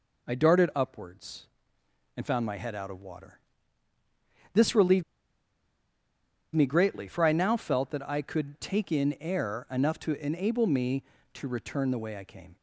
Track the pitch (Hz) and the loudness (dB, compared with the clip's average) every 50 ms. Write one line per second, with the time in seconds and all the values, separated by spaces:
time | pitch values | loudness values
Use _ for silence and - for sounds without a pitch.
0 | _ _ _ _ _ - 123 127 151 156 175 180 180 156 - 143 131 - - - | _ _ _ _ _ -8 -2 4 6 6 8 6 4 2 2 -2 -2 -2 -4 -14
1 | 98 87 92 - - - - - - _ _ _ _ _ _ _ _ _ _ _ | -14 -14 -16 -18 -18 -18 -18 -18 -20 _ _ _ _ _ _ _ _ _ _ _
2 | _ _ _ 120 123 - 135 123 117 110 104 95 101 120 104 104 98 98 95 92 | _ _ _ -8 -4 -2 -2 0 0 -2 -4 -6 -8 -8 -8 -8 -8 -10 -12 -12
3 | 98 95 87 87 - - - _ _ _ _ _ _ _ _ _ _ _ _ _ | -14 -16 -16 -16 -18 -20 -20 _ _ _ _ _ _ _ _ _ _ _ _ _
4 | _ _ _ _ _ _ _ _ _ - _ 202 233 - - 226 190 180 190 190 | _ _ _ _ _ _ _ _ _ 0 _ 4 4 6 6 4 6 6 4 4
5 | 170 _ _ _ _ _ _ _ _ _ _ _ _ _ _ _ _ _ _ _ | 2 _ _ _ _ _ _ _ _ _ _ _ _ _ _ _ _ _ _ _
6 | _ _ _ _ _ _ _ _ _ _ - 160 147 127 139 170 190 196 - 202 | _ _ _ _ _ _ _ _ _ _ 2 2 2 4 4 2 2 2 0 -6
7 | 101 92 - - 170 156 156 165 180 202 233 220 - - 143 127 135 - - 147 | -12 -8 0 2 2 4 4 2 2 0 0 -2 0 0 0 0 0 -2 -6 -8
8 | - - 143 147 147 - - 156 147 143 143 _ - - 185 208 196 - 165 143 | -6 -4 -4 -4 -4 -2 -4 -4 -4 -4 -10 _ -8 -2 -2 -2 -2 0 -2 0
9 | 139 143 151 - 156 160 190 175 123 101 104 120 - _ 131 127 135 151 160 - | 2 0 0 -2 -6 -4 -2 -2 -2 -2 -4 -6 -8 _ -2 0 0 0 0 -2
10 | - 165 151 - 147 143 160 165 190 214 226 240 233 196 143 127 127 123 131 135 | -4 -4 -4 -2 -4 -6 -4 -2 -2 -2 0 0 2 2 2 0 0 0 -2 -4
11 | _ _ _ _ _ _ _ - - 131 123 117 _ - - 147 135 131 127 117 | _ _ _ _ _ _ _ -10 -8 -6 -6 -6 _ -6 -4 -2 0 0 -2 -2
12 | 110 110 107 98 98 - - 95 85 87 85 _ | -4 -8 -8 -10 -12 -14 -18 -20 -20 -20 -20 _